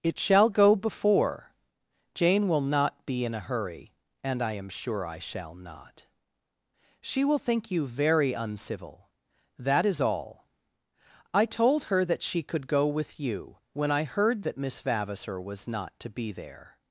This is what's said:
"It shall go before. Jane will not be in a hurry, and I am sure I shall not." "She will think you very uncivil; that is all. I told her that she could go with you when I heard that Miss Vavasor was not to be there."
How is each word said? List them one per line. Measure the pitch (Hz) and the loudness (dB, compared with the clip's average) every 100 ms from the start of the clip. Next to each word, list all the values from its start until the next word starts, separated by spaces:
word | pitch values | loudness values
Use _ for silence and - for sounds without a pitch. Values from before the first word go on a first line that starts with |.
"It | 165 - | -2 -4
shall | - 196 220 | 4 6 6
go | 208 202 | 6 6
before. | 208 214 - 202 190 98 73 - _ _ _ _ _ _ | 6 0 0 2 4 2 -2 -14 _ _ _ _ _ _
Jane | - 170 202 202 | 0 2 4 2
will | 156 | 2
not | 139 147 143 _ | 2 2 0 _
be | - 127 | -6 -2
in | 120 | -2
a | 113 | -4
hurry, | 92 123 98 80 - _ _ _ | -4 -4 -4 -8 -16 _ _ _
and | 135 127 | -6 -2
I | 113 | -2
am | 107 98 | -4 -8
sure | - - 104 | -8 -4 -4
I | 85 82 | -4 -8
shall | - 98 82 | -8 -8 -10
not." | 87 90 78 - - _ _ _ _ _ _ _ _ _ _ | -12 -14 -16 -18 -20 _ _ _ _ _ _ _ _ _ _
"She | - 262 | -6 0
will | 277 294 | 2 2
think | - 233 - | 2 -2 0
you | 180 | -2
very | 139 120 151 160 139 | -2 0 2 4 2
uncivil; | 113 113 104 - 101 85 - _ _ _ _ _ - | 0 -4 -6 -6 -8 -8 -14 _ _ _ _ _ -6
that | 127 143 | 0 2
is | 202 151 | 2 2
all. | 123 92 62 - _ _ _ _ _ _ _ - _ | 0 0 -6 -16 _ _ _ _ _ _ _ -20 _
I | 196 | 0
told | 226 - 233 294 | 0 4 4 4
her | - 185 | 2 0
that | 175 165 | 2 0
she | - 175 | 0 -4
could | - 160 135 | -2 -4 0
go | 143 147 | 2 2
with | 147 147 - | 0 -4 -4
you | 139 98 67 - _ | -2 -2 -6 -18 _
when | 143 147 | -4 0
I | 147 | 0
heard | 151 - 214 233 | -2 0 2 2
that | 170 127 | -4 -4
Miss | 139 - | -6 -4
Vavasor | 135 110 101 98 - 95 | -2 0 0 -6 -6 -6
was | 92 101 - | -6 -8 -6
not | 110 92 _ | -6 -6 _
to | 120 | -10
be | 123 110 | -6 -6
there." | 90 76 67 69 _ _ | -6 -12 -14 -20 _ _